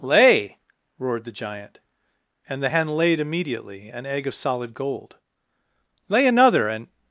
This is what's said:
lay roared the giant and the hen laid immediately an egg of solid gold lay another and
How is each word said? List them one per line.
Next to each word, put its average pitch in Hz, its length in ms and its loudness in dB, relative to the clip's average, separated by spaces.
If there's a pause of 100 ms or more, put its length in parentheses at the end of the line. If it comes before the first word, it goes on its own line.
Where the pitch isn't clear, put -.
lay 151 540 4 (400)
roared 120 280 -4
the 113 120 -14
giant 104 420 -12 (720)
and 135 140 -6
the 135 80 0
hen 160 180 0
laid 160 320 2
immediately 117 680 -6
an 120 180 -12
egg 139 220 -4
of 127 80 -6
solid 123 400 -4
gold 135 420 -8 (920)
lay 254 200 2
another 233 420 4
and 110 200 -8 (220)